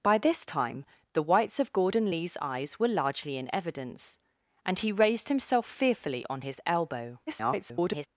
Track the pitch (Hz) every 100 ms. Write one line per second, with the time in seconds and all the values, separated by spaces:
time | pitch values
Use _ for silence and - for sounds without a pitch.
0 | 208 214 302 330 - 156 120 120 - _
1 | _ - 151 190 226 - 269 196 185 226
2 | 208 170 170 - 143 127 143 - 240 202
3 | 139 139 151 135 127 190 170 147 127 -
4 | - - _ _ _ _ - 180 214 202
5 | 214 226 - 277 - 247 - - 262 226
6 | - 123 - 135 135 - - 170 160 120
7 | 120 123 - - 113 - - 120 175 147
8 | 143